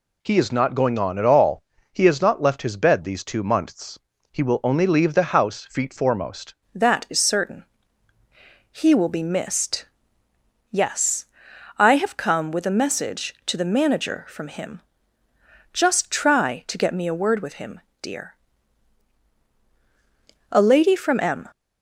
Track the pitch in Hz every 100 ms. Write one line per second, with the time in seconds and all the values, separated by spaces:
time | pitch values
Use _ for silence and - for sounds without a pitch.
0 | _ _ - 208 120 123 127 127 127 117
1 | 95 92 110 143 90 78 _ _ _ -
2 | 185 139 190 - 143 139 123 101 156 127
3 | 87 95 - 110 101 110 82 - - -
4 | _ _ _ - 127 120 123 143 185 151
5 | 165 151 165 165 110 - - - 135 -
6 | 131 107 69 - - _ _ 180 233 214
7 | - - - 208 - - _ _ _ _
8 | _ _ _ _ - _ _ - 320 277
9 | 170 170 165 180 - - - - - _
10 | _ _ _ _ _ _ _ 185 175 -
11 | - - _ _ - - - - 208 277
12 | 381 - 214 165 156 170 190 196 285 -
13 | 120 95 - - - 165 175 226 302 196
14 | - - - - 151 - - - _ _
15 | _ _ _ _ _ _ _ - 359 -
16 | - - 294 285 139 123 - 175 190 185
17 | 175 165 202 226 - - 113 92 _ _
18 | - 87 - _ _ _ _ _ _ _
19 | _ _ _ _ _ _ _ _ _ _
20 | _ _ _ _ _ - 208 277 330 381
21 | - 254 175 139 - _ _ _